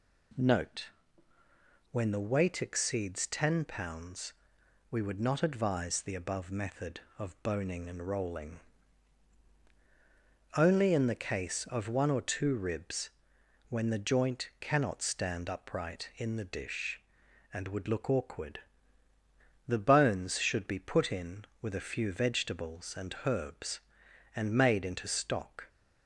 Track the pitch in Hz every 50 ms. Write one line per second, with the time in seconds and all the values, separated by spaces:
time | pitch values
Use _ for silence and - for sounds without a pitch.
0 | _ _ _ _ _ _ - - 127 127 123 95 73 - _ - - - _ _
1 | _ _ _ - _ _ _ _ _ _ _ _ _ _ _ _ _ _ - 120
2 | 113 107 101 101 101 104 123 143 175 180 - - 131 - - - - - - 117
3 | 104 95 92 - - - - - 151 151 165 170 151 - - - 92 85 82 80
4 | 85 90 92 - - - - _ _ _ _ _ _ _ _ _ _ _ - 117
5 | 104 98 98 98 110 127 139 135 - 160 139 110 113 104 95 87 87 87 - -
6 | - 101 95 90 85 - 98 95 90 87 95 101 101 95 - - 92 85 82 -
7 | - - - - 107 92 - _ _ 113 104 101 98 92 90 87 85 87 90 87
8 | 87 92 101 98 92 87 85 82 76 76 73 - - - _ _ _ _ _ _
9 | _ _ _ _ _ _ _ _ _ - - _ _ - _ _ _ _ - _
10 | - _ - - _ _ _ _ _ _ - 147 156 180 190 190 196 190 175 147
11 | 131 120 110 - - - 113 98 92 85 - - - - 123 120 98 110 117 131
12 | 139 147 143 120 - - - - 147 147 135 113 92 90 85 76 82 _ - -
13 | - - _ _ _ _ _ _ _ _ _ _ _ _ 123 113 113 113 113 107
14 | 101 - 135 127 127 131 123 - - - _ _ - - 151 147 135 98 82 -
15 | - - - - 101 90 87 87 87 92 92 - _ - - 95 85 85 85 -
16 | - - - - 120 113 113 113 104 92 - 78 65 - - - - - - -
17 | _ _ _ _ - - - - _ _ - 98 95 95 98 104 95 110 113 104
18 | - - 135 131 - - - - 80 71 - - - _ _ _ _ _ _ _
19 | _ _ _ _ _ _ _ _ - - _ - _ - 120 110 98 - 135 147
20 | 147 120 101 92 90 92 - - - - - 113 95 - 101 92 - - - 165
21 | - - - 92 87 85 92 104 107 _ _ _ - 110 95 92 - - - 123
22 | 113 101 87 - 123 123 117 - - - 101 87 85 80 80 82 - - - 98
23 | 95 92 - - - 143 123 92 76 71 - _ - - - - _ _ _ _
24 | - - - - - _ - 117 110 107 107 131 131 127 110 98 87 92 90 -
25 | - 87 - - - - 131 98 - - _ - - - _ _ _ _ _ _
26 | _